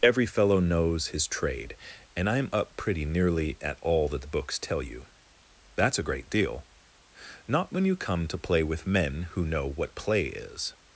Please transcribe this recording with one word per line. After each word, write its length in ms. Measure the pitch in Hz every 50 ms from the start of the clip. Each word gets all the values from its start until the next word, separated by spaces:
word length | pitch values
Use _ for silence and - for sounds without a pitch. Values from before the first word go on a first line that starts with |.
| -
Every 220 | 120 117 127 120
fellow 340 | 101 - 113 104 101 98 92
knows 480 | 90 85 85 82 82 82 82 80 -
his 200 | - - - -
trade, 480 | - - - - 71 62 58 55 - - - - - - - - - -
and 140 | 87 90 104
I'm 200 | 117 135 135 -
up 240 | - 107 - - -
pretty 300 | - - 110 95 82 73
nearly 520 | 73 80 87 90 90 82 82 78 76 - -
at 160 | - 73 71 -
all 260 | - 76 85 80 76 71
that 120 | 73 69
the 60 | 64
books 300 | 73 76 73 69 - -
tell 240 | - - - 85 73
you." 260 | 64 58 55 57 - - - - _ _ _ _ _ - - - - - -
"That's 240 | - 98 131 - -
a 40 | 76
great 260 | 76 67 65 - -
deal." 360 | - 107 95 58 57 - - - - - - - _ - _ _ - - - - - - -
"Not 240 | - 120 160 - -
when 140 | - 180 190
you 100 | 190 185
come 320 | 180 - - 92 85 82
to 100 | 80 -
play 260 | 92 - - 87 82 80
with 240 | 78 80 80 -
men 360 | 92 98 98 80 69 67 78 87 87
who 140 | - 92 85
know 220 | 78 80 73 69
what 260 | 69 73 85 78 - -
play 320 | - - 104 110 104 76
is. 500 | 65 - - - - - - - - - - _ - -